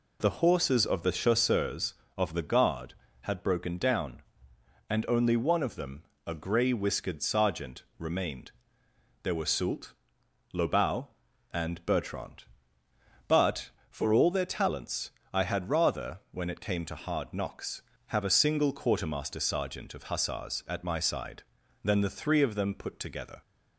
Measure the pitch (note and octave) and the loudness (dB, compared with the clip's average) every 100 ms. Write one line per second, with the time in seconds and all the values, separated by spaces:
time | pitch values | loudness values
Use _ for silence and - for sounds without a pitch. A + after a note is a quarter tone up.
0 | _ _ G#2 - E3+ F3+ - B2+ G#2 F#2 | _ _ -2 2 2 4 2 2 2 0
1 | F#2 - A#2+ A2+ - G2 C#2 D2 - - | 0 2 2 2 2 2 0 -4 -6 -8
2 | _ - F2+ E2 D#2+ A#2+ A2+ C2 B1+ - | _ -4 -2 -2 2 2 4 0 -10 -18
3 | _ _ - G2 G2 F2+ F2 F2 B2+ A2 | _ _ -6 -2 0 0 0 0 0 0
4 | D2 A#1+ _ _ - - _ _ _ A2 | -2 -8 _ _ -20 -20 _ _ _ -2
5 | - A#2+ A#2 A#2 C3+ E3+ C3+ - C2+ C#2 | 2 2 4 4 4 2 0 -4 -8 -8
6 | _ _ - D#2+ F2+ A2+ B2+ A#2+ G2 - | _ _ -8 -8 0 2 4 2 0 0
7 | - D2+ - G#2+ G#2+ E2 C2+ B1+ _ _ | -4 -4 -2 2 2 0 -10 -10 _ _
8 | D#2+ F2+ F2 C2 - _ _ _ _ _ | -4 -2 -4 -8 -14 _ _ _ _ _
9 | _ _ F#2+ E2 D#2 - F#2 - - _ | _ _ -2 0 0 0 0 -2 -8 _
10 | _ _ _ _ _ F2 E2+ G2 E2+ F#2 | _ _ _ _ _ -2 2 4 2 0
11 | C#3 _ _ _ _ F2 E2 E2+ - F#2 | -6 _ _ _ _ -4 -4 -4 0 0
12 | - C#2 A1 - - - _ _ _ _ | 0 -10 -10 -16 -20 -20 _ _ _ _
13 | _ _ _ D#3 F#2+ - - _ _ - | _ _ _ 4 4 0 -12 _ _ -2
14 | G#2+ A2+ E3 F#3 F3+ - A2 C#2+ A#1+ - | 4 6 6 2 -2 0 0 0 -6 -8
15 | - _ _ F#2+ F#2 G2 F#2 D3+ E3 D#2 | -8 _ _ -2 0 0 0 2 2 2
16 | A#1+ E2 _ - F2 E2+ - F2 E2 D#2 | -6 -8 _ -6 -4 -4 -4 -4 -4 -6
17 | - E2 C#2+ F#2 F2 - - - _ _ | -4 -4 -4 -4 -4 -6 -10 -10 _ _
18 | _ G#2+ F#2+ - D3+ D3+ D3 C3+ B2 G#2 | _ -2 0 2 2 2 0 0 0 2
19 | D#2+ C#2+ C#2+ - - D#2 C#2 - A1+ D2 | 0 -4 -6 -6 -4 -2 -4 -8 -12 -14
20 | - F2 - A#1 G#1+ - - F2 F2 E2 | -6 -4 -2 -4 -6 -10 -6 -6 -2 -2
21 | - C#2 A1+ G#1+ - _ _ _ - G2+ | -2 -4 -8 -12 -20 _ _ _ 2 2
22 | G2 - D3+ D3+ C3+ G#2 G2+ G2 - - | 2 -2 2 4 4 2 -2 -2 -8 -8
23 | D#2+ C#2 B1+ - _ _ _ | -8 -8 -10 -14 _ _ _